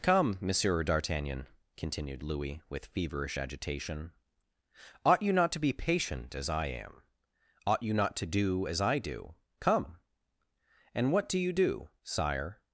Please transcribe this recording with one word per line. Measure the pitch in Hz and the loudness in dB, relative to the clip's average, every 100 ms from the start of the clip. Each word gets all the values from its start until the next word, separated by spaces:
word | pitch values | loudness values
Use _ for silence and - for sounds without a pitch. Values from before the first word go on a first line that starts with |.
"Come, | - 190 143 95 | 4 4 4 0
Monsieur | 95 95 101 85 | 0 2 2 2
d'Artagnan," | 80 78 - 78 71 65 65 - _ - | 2 0 0 -2 -2 -6 -8 -18 _ -8
continued | 80 73 71 67 | -6 -4 -6 -6
Louis, | 73 76 71 73 _ | -4 -4 -4 -8 _
with | 71 - | -10 -4
feverish | - 82 71 69 69 | -4 -2 -2 -4 -4
agitation, | 67 71 - 69 - 76 82 _ _ _ _ _ _ - - - | -6 -6 -6 -6 -6 -6 -8 _ _ _ _ _ _ -20 -20 0
"ought | 143 180 | 4 4
you | 202 | 4
not | 185 170 | 4 2
to | 156 | 2
be | 147 | 0
patient | - - 170 - 67 64 | 0 0 0 -2 -6 -6
as | 67 69 | -6 -2
I | 78 76 | -2 -2
am? | 62 50 - _ _ _ _ _ _ - | -6 -10 -18 _ _ _ _ _ _ 0
Ought | 107 | 0
you | 110 | 2
not | 107 101 - | 2 0 -2
to | 87 | -2
do | 98 101 92 82 | 2 2 2 0
as | 87 | 0
I | 98 143 | 0 0
do? | 76 58 50 - _ _ | -4 -8 -10 -18 _ _
Come!" | - 208 - - _ _ _ _ _ _ _ _ _ | 2 2 0 -14 _ _ _ _ _ _ _ _ _
"And | 117 123 | 0 2
what | 185 196 | 2 2
do | 185 | 0
you | 180 | 0
do, | 175 170 67 - _ | 2 2 0 -8 _
sire?" | - - 76 69 78 - _ | -6 -2 0 0 -4 -10 _